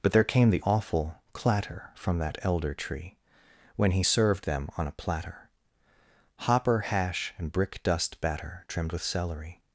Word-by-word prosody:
But - - +3
there 110 0 +8
came 120 +1 +6
the - - +2
awful 85 -6 +1 0.2
clatter 105 -4 -1
From 90 -2 -2
that 80 -1 -3
elder 85 -6 0
tree, - - -8 0.6
When 100 -2 +4
he 95 0 +2
served 100 +1 +4
them 70 -1 -3
on 80 -4 -1
a - - -7
platter - - -6 0.9
Hopper 120 -1 +4
hash 95 -4 -1
and 80 -3 -7
brick 95 +2 -2
dust 85 -2 0
batter - - -4
Trimmed 80 -2 -4
with 85 - -5
celery! 85 -1 -4
90 Hz, 160 wpm, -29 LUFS, 80-105 Hz, 0.9 s, there